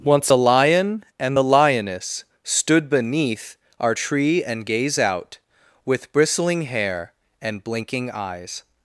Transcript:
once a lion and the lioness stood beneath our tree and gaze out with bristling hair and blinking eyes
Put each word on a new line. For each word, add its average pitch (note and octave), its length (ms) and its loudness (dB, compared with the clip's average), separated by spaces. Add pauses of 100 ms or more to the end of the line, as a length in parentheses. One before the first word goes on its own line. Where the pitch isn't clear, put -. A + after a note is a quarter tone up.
once C#3+ 280 4
a C#3 60 6
lion D3+ 680 4 (160)
and C3+ 180 -2
the C3+ 80 4
lioness C3 840 0 (180)
stood D#3 440 0
beneath B2+ 720 -2 (240)
our A2+ 140 2
tree D3 500 -2
and A2+ 220 -8
gaze B2 340 -2
out F#2+ 380 -2 (480)
with C3 260 -4
bristling E3+ 520 0
hair G2+ 500 -6 (260)
and G#2+ 240 -8
blinking A#2 480 -6
eyes F#2 520 -10 (200)